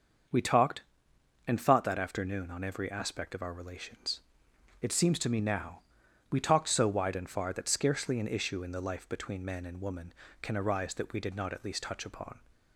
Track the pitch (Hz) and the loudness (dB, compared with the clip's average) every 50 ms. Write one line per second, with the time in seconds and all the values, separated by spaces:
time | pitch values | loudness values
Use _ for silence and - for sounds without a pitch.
0 | _ _ _ _ _ _ - 127 - - - 120 123 143 - - - _ _ _ | _ _ _ _ _ _ 2 2 4 6 6 6 6 6 2 -10 -14 _ _ _
1 | _ _ _ _ _ _ _ _ _ - 120 107 - - 135 120 - - 95 95 | _ _ _ _ _ _ _ _ _ 0 0 2 6 6 6 6 6 0 0 0
2 | 95 - - - 95 95 101 98 87 85 87 87 95 98 95 - 98 95 98 101 | -2 -2 -2 -4 -2 -2 -4 -4 -6 -6 -6 -4 -6 -4 -4 -4 -4 -4 -4 -4
3 | - - - - 85 - - 95 92 87 87 87 87 90 90 87 - - - _ | -6 -6 -4 -6 -8 -6 -6 -6 -6 -6 -8 -8 -10 -12 -10 -12 -12 -14 -14 _
4 | - - - - _ _ _ _ _ _ _ _ - - - - - 120 - - | -6 -6 -6 -6 _ _ _ _ _ _ _ _ -20 -20 -8 -4 -4 0 2 4
5 | 175 175 165 - - 123 120 113 104 107 104 92 80 80 87 - _ _ _ _ | 4 4 4 2 2 0 2 2 2 2 0 0 -2 -8 -14 -16 _ _ _ _
6 | _ _ _ _ _ _ 143 135 - - 156 156 156 - - - 117 104 101 104 | _ _ _ _ _ _ 0 0 6 6 6 6 6 2 2 4 4 4 4 2
7 | 92 95 92 92 90 - - 101 92 92 92 - - - - - - 139 139 - | 0 0 -2 -2 -6 -4 -4 -2 -2 -2 -4 -4 0 -2 0 4 4 2 2 2
8 | - - 131 117 104 110 117 101 - - 104 90 90 90 90 92 92 95 92 90 | -2 -2 0 0 0 -2 -2 -2 -2 -2 -2 -4 -4 -4 -4 -2 -2 -2 -4 -4
9 | - _ 95 - - - 101 92 92 95 92 90 87 87 87 90 95 98 92 85 | -6 _ -8 -6 -4 -6 -6 -4 -4 -4 -6 -6 -6 -8 -8 -6 -6 -6 -6 -6
10 | 85 87 - - - - - - - - 110 101 98 107 101 95 92 - - - | -10 -12 -16 -18 -20 -20 -16 -10 -4 -2 -2 0 2 2 2 2 0 -4 -4 -6
11 | - - - 107 98 101 92 104 98 90 - - - 104 90 - - - - - | -6 -4 -4 -4 -4 -2 -4 -2 -4 -4 -6 -6 -8 -6 -6 -6 -4 -6 -6 -8
12 | - - - - - - - - - - _ _ _ _ _ | -8 -12 -8 -10 -10 -10 -10 -16 -20 -20 _ _ _ _ _